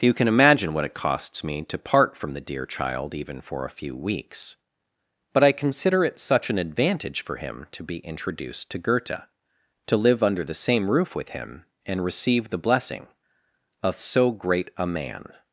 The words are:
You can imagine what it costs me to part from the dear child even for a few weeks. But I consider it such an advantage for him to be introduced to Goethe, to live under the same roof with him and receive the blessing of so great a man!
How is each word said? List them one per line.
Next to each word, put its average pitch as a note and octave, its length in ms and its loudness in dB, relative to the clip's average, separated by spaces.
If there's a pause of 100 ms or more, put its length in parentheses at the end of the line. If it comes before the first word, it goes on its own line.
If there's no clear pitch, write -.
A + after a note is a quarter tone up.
You B2 140 4
can B2+ 120 2
imagine A#2 460 4
what D2+ 120 0
it C#2+ 100 -10
costs - 480 -2
me D2+ 200 -4
to - 140 -6
part - 400 2
from D2 160 -8
the C#2+ 80 -6
dear C2+ 240 -6
child C2+ 480 -4
even C#2+ 260 -8
for C2 260 -8
a - 100 -12
few C#2 200 -8
weeks. - 600 -4 (760)
But C3+ 120 6
I C#3+ 80 8
consider F3+ 520 0
it - 160 -2
such - 300 2
an G#2+ 80 0
advantage F#2+ 680 -2
for - 120 -8
him B1 360 -10
to - 120 -12
be E2+ 140 -8
introduced D#2+ 760 -8
to F#2+ 80 -8
Goethe, - 480 -2 (600)
to A2+ 100 2
live A2+ 260 4
under G2 220 2
the D#2 100 -6
same A2 340 2
roof D#3 280 0
with C#2+ 140 -8
him B1 340 -12 (200)
and F#2 200 -2
receive A2+ 460 2
the F2 140 -6
blessing B2 440 0 (720)
of F#2+ 160 0
so B2+ 320 4
great F2+ 460 -2
a F2+ 100 -2
man! C#2 460 -6 (200)